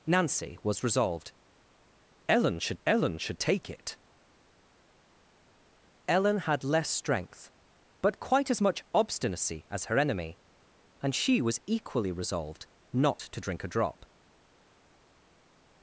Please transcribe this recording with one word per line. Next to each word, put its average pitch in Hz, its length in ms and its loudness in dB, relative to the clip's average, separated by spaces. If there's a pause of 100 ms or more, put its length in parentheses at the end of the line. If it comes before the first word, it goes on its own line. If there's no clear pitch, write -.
Nancy 160 560 0
was 104 200 0
resolved 104 480 0 (960)
Ellen 160 320 2
should - 260 -6
Ellen 147 340 2
should - 220 -6
take - 300 0
it. - 280 -12 (2000)
Ellen 196 320 4
had 147 240 0
less 151 260 2
strength, - 600 -4 (520)
but 202 180 2
quite 269 300 2
as 233 100 2
much 202 220 2 (120)
obstinacy 98 760 -2
as 101 160 -6
her 113 120 2
enemy, 95 420 -2 (600)
and 139 120 0
she 254 260 2
was 117 260 0
equally 127 460 -2
resolved 85 540 -6 (260)
not 135 280 2
to - 220 -12
drink 90 240 -4
a 95 40 -6
drop. 107 380 -2 (1800)